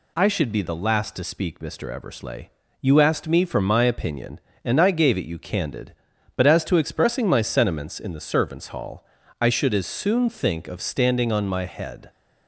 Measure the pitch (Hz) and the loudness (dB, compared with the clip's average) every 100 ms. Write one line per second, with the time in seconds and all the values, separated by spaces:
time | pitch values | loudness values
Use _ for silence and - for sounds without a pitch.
0 | _ - 202 - 123 104 82 85 104 110 | _ 0 0 2 0 0 -2 -2 0 0
1 | 104 - 87 - 90 - 80 - 67 67 | -2 -8 -8 -4 -4 -4 -10 -8 -8 -8
2 | - - 65 58 - _ _ _ 131 143 | -10 -10 -10 -10 -12 _ _ _ 4 6
3 | 147 160 156 170 180 110 95 110 123 120 | 6 2 0 2 2 2 2 4 2 0
4 | - 71 - 78 _ _ 127 135 190 160 | -4 -6 -10 -14 _ _ 0 2 2 4
5 | 151 92 69 82 - 101 76 60 58 - | 2 2 -4 -10 -4 -4 -4 -6 -14 -18
6 | _ _ _ - 131 165 - 175 - - | _ _ _ 2 4 4 4 2 2 0
7 | 226 - 214 127 110 - 110 80 73 - | 0 2 2 2 2 2 2 0 -6 -8
8 | 98 80 - 143 82 69 - 64 52 65 | -8 -8 -2 0 0 -6 -10 -10 -10 -12
9 | _ _ _ _ 120 - 135 104 92 - | _ _ _ _ 0 2 2 0 -2 -4
10 | 202 240 240 - 110 82 78 90 - - | 0 0 0 0 -2 -2 -6 -8 -6 0
11 | 127 123 117 107 101 92 92 - 76 57 | 0 2 0 0 0 -2 -4 -8 -10 -10
12 | - _ _ _ | -18 _ _ _